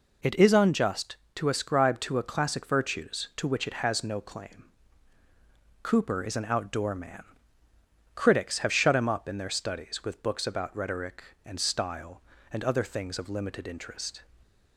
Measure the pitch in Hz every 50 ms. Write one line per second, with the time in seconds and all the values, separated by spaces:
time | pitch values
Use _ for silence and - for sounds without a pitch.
0 | _ _ _ _ - 135 - - 185 214 214 208 202 190 151 - 127 101 95 -
1 | - - - _ _ _ _ - 156 143 131 - - - 151 139 135 131 120 -
2 | - - 139 123 113 - - - 147 143 - 131 - - 143 135 131 - - -
3 | 78 - - - - - _ - - 143 131 120 - - - - - 117 110 104
4 | - 110 107 101 - - - 104 98 98 - 104 - - _ _ _ _ _ -
5 | _ - _ _ _ _ - _ - - - _ _ - - _ - - - 226
6 | 208 - 104 92 92 107 - 117 104 107 117 117 104 101 - 113 104 104 98 90
7 | 87 82 82 - - - - _ _ _ _ _ _ _ _ _ _ _ _ _
8 | _ _ _ - - - 196 117 90 - - - - 110 - - - 156 139 131
9 | 117 117 110 101 - - 98 101 95 95 - - - 107 92 82 82 - - -
10 | - 107 95 _ - 110 104 - - 113 98 104 92 - - 104 98 92 92 90
11 | 90 90 - - - - - _ _ - 95 90 - - - - 98 90 85 82
12 | 82 85 95 - _ - - - - - - 113 - 127 123 131 113 - - 110
13 | 95 92 92 - 90 98 101 104 101 98 - - 87 87 87 85 - - - -
14 | - - - - - _ - - - _ _ _ _ _ _